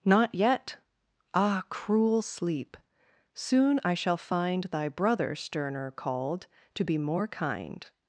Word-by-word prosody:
Not 210 Hz, +4 st, +6 dB
yet? 225 Hz, +7 st, +2 dB, 0.6 s
Ah, 190 Hz, +1 st, +3 dB
cruel 225 Hz, +2 st, +3 dB
Sleep! 170 Hz, -9 st, -4 dB, 0.6 s
soon 270 Hz, +2 st, +4 dB
I 175 Hz, -, +3 dB
shall 175 Hz, 0 st, +1 dB
find 180 Hz, +1 st, -1 dB
Thy 155 Hz, -5 st, -3 dB
brother, 185 Hz, -, +1 dB
sterner 140 Hz, -3 st, -5 dB
called, 135 Hz, +6 st, -4 dB, 0.3 s
to 200 Hz, -, -1 dB
be 165 Hz, -4 st, 0 dB
more 165 Hz, +8 st, -1 dB
kind. -, -, -6 dB
180 Hz, 125 wpm, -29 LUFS, 155-210 Hz, 0.6 s, Not